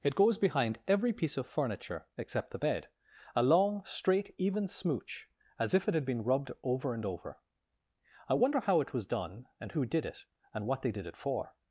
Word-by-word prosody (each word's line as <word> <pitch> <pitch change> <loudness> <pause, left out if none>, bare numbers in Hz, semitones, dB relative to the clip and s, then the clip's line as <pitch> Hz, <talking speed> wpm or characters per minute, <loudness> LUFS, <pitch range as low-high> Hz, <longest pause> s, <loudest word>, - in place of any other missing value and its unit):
It 140 -1 +2
goes 210 +2 +6
behind 135 - +2
every 205 +5 +4
piece 160 -7 -1
of 130 - -2
furniture, - - -3
except - - -3
the - - -5
bed, - - -1 0.5
a 120 - +4
long, 195 +8 +5
straight, 195 +1 +1
even 200 +2 +1
smooch, 190 - -2 0.3
as - - 0
if 190 0 +4
it - - +3
had 160 -4 +1
been 125 -4 -1
rubbed 130 +3 +1
over 130 0 0
and 110 -2 -4
over. 90 -4 -6 0.9
I - - +2
wonder 275 +2 +4
how 190 -8 +4
it 140 - -6
was 120 -6 -1
done 95 +7 -4
and - - -9
who 150 -5 +1
did 155 +6 0
it, - - -9 0.3
and 105 -1 -4
what 135 +3 -1
they 125 - 0
did 100 -3 -6
it 85 - -10
for. - - -3
140 Hz, 205 wpm, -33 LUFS, 120-195 Hz, 0.9 s, goes